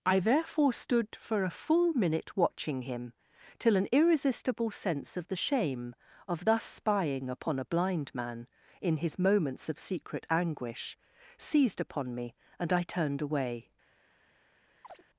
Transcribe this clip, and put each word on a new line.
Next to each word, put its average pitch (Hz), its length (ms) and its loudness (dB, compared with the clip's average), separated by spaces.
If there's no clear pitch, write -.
I 185 140 4
therefore 269 540 2
stood - 420 0
for 208 280 -2
a 180 80 0
full 339 420 2
minute 175 420 0
watching 147 480 0
him, 120 300 -6
till 220 160 4
an 196 160 2
irresistible 277 800 2
sense - 460 -4
of 175 100 -8
the 190 80 -4
shame 139 640 -2
of 175 180 -4
thus - 200 2
spying 143 680 0
upon 135 300 -2
a 127 60 -4
blind 170 480 -2
man 120 340 -6
in 160 160 2
his 156 200 -4
moments 180 520 2
of 143 100 -6
secret - 500 -6
anguish 160 680 -2
seized 277 420 2
upon 131 340 -4
me 120 200 -6
and 175 120 0
I 175 120 2
turned 147 380 -2
away. 131 500 -4